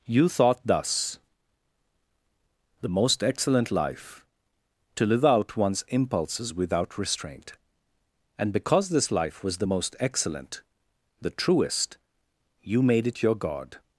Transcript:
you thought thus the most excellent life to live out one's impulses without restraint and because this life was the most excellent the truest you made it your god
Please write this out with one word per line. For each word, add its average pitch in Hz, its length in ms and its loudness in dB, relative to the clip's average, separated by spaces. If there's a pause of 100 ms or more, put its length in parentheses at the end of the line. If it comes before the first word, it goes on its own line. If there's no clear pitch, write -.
you 131 240 4
thought 123 360 4
thus - 540 0 (1600)
the 87 80 -6
most 101 340 0
excellent 127 460 0
life - 560 -4 (680)
to 113 120 2
live 120 180 4
out 120 320 2
one's 98 320 0
impulses 120 640 -2
without 87 460 -2
restraint - 540 -8 (880)
and 104 140 -2
because 175 360 2
this 156 220 0
life 82 320 -2
was 92 140 -4
the 101 100 -2
most 95 340 -2
excellent 78 640 -6 (600)
the 82 100 -4
truest - 680 0 (640)
you 113 220 0
made 117 240 4
it - 160 -4
your 113 120 4
god 73 420 -8 (220)